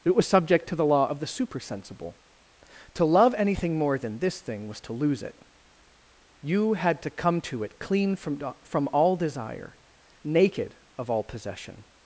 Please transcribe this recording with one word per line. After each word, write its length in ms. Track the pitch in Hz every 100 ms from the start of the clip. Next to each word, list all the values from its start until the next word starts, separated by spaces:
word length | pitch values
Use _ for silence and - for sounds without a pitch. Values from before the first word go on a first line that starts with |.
It 120 | 170
was 120 | 220 -
subject 400 | 190 160 165 -
to 60 |
the 100 | 165
law 220 | 151 143 139
of 120 | 143
the 80 | 147
supersensible. 880 | - 254 127 - 98 - - 85 - _ _ _ _ - - -
To 100 | -
love 300 | 160 175 247 240
anything 400 | 202 190 175 160
more 200 | 147 135
than 220 | 113 110
this 200 | 185 -
thing 280 | - 107 107
was 140 | 107
to 120 | -
lose 280 | 117 147 131
it. 180 | - - - _ _ _ _ _ _ _ _ _
You 320 | 143 196 220
had 280 | 202 175 165
to 80 | 151
come 280 | - 175 170
to 220 | - 123
it 160 | 104 -
clean 360 | - 196 196
from 240 | 190 156 143 139 -
from 260 | - 160 139
all 240 | 143 170
desire, 600 | 185 165 135 113 95 92 - _ _ _ _
naked 520 | 147 165 196 - 101 - _ -
of 120 | 120
all 140 | 113
possession. 600 | 104 113 104 92 - 95 - _